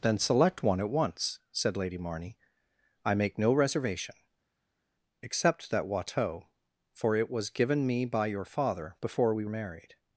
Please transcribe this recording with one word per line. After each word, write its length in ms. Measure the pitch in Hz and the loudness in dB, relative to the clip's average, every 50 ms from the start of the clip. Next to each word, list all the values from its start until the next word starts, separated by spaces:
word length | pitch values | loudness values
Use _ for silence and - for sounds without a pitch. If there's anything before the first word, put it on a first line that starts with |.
"Then 160 | - 113 110 | 4 2 2
select 460 | 101 - - 127 123 156 185 - - - | 2 2 4 6 6 6 6 4 2 2
one 160 | 107 92 92 | 2 2 2
at 100 | 104 104 | 0 0
once," 480 | 127 156 151 90 - - - - - - _ _ | 0 0 0 0 -2 -6 -6 -6 -6 -10 _ _
said 260 | - - - 113 90 | -8 -2 -2 -2 0
Lady 200 | 98 92 92 90 | 0 -4 -4 -4
Marney; 420 | 87 87 85 82 82 87 90 - _ _ _ _ _ _ _ _ _ _ _ _ _ _ | -6 -6 -6 -6 -6 -8 -10 -14 _ _ _ _ _ _ _ _ _ _ _ _ _ _
"I 80 | 107 101 | 0 2
make 240 | 101 104 101 _ | 2 2 0 _
no 160 | - 107 113 131 | 2 2 4 4
reservation, 640 | 143 143 131 - 160 127 113 92 80 - - - _ _ _ _ _ _ _ _ _ _ _ _ _ _ _ _ _ _ _ _ _ | 4 2 2 2 -2 -2 -2 -4 -4 -8 -12 -14 _ _ _ _ _ _ _ _ _ _ _ _ _ _ _ _ _ _ _ _ _
except 480 | - - - - - 170 160 - - - | -12 -8 -6 2 2 2 2 2 -6 -2
that 160 | - 101 78 | -2 -2 0
Watteau, 600 | 92 101 92 90 - - 143 117 87 80 85 - _ _ _ _ _ _ _ _ _ | 0 -2 -4 -4 -2 -2 -2 -2 -2 -4 -8 -14 _ _ _ _ _ _ _ _ _
for 240 | _ - - 113 110 | _ -4 -2 0 0
it 140 | 107 113 - | 0 0 -2
was 200 | 127 113 104 - | -4 -6 -6 -6
given 380 | _ - 120 123 147 147 135 | _ 0 2 2 2 2 2
me 160 | 127 123 123 127 | 0 0 0 -2
by 240 | 120 117 110 107 | -2 0 -2 -2
your 180 | 107 101 98 95 | -2 -2 -6 -8
father 520 | - - - 143 123 95 90 78 92 - _ | -6 -4 -2 -2 -2 -2 -4 -8 -12 -10 _
before 340 | - - - - 123 113 | -8 -4 0 2 2 2
we 140 | 110 110 107 104 | 2 0 -4 -4
married. 460 | 107 110 107 92 82 82 - _ - _ _ _ _ | -4 -6 -6 -8 -10 -14 -18 _ -20 _ _ _ _